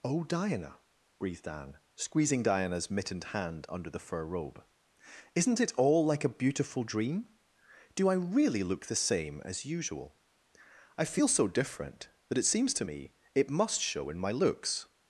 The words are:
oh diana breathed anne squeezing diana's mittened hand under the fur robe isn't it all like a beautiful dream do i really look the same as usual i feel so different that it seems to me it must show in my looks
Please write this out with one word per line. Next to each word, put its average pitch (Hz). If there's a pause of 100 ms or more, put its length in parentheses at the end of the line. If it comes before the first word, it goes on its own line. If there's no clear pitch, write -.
oh 151
diana 165 (400)
breathed 90
anne 73 (180)
squeezing 143
diana's 95
mittened 95
hand 82
under 85
the -
fur 82
robe 80 (720)
isn't 220
it -
all 147
like 151
a 139
beautiful 131
dream 120 (680)
do 190
i 190
really 185
look -
the 113
same 78
as -
usual 131 (840)
i 160
feel 285
so 110
different - (200)
that 127
it -
seems 247
to 113
me 73 (200)
it 135
must 180
show 71
in 80
my 95
looks - (220)